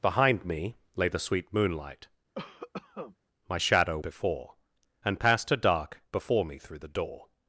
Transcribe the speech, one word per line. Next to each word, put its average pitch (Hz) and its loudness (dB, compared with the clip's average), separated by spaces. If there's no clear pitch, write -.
Behind 113 4
me 85 -4
lay 90 2
the 82 -2
sweet - -4
moonlight, 82 -2
My 90 -2
shadow 85 4
before, 82 -6
And 101 0
passed 117 2
a 143 2
dark 87 0
Before 101 0
me 71 -12
through 78 -16
the 78 -14
door. 73 -8